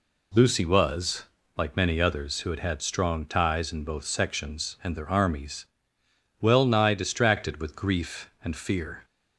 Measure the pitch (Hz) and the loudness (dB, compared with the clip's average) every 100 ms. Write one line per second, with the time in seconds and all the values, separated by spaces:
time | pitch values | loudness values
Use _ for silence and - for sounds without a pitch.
0 | _ _ _ 104 123 - 85 95 76 78 | _ _ _ 4 4 4 4 4 4 0
1 | 87 - - _ _ - 78 - 90 80 | -6 -8 -12 _ _ -6 -4 0 0 2
2 | 87 78 71 - 92 80 90 76 - - | 2 0 -6 -6 -6 -4 -4 -4 -4 -2
3 | 90 82 76 92 82 80 82 80 73 76 | -2 -2 -2 0 0 0 -4 -6 -6 -8
4 | - - 92 - 73 76 - - 90 80 | -6 -2 -2 -2 -8 -8 -10 -6 -8 -6
5 | 78 95 95 73 71 - - _ _ _ | 0 2 2 0 -8 -12 -16 _ _ _
6 | _ _ _ _ 107 127 131 110 107 101 | _ _ _ _ 4 6 6 4 4 2
7 | 92 - 117 104 - 76 80 - 95 92 | -4 2 2 4 -2 -6 -10 -4 0 0
8 | 82 - - _ 82 80 - 95 76 76 | -2 -10 -18 _ -8 -8 -4 -4 -4 -12
9 | _ _ _ | _ _ _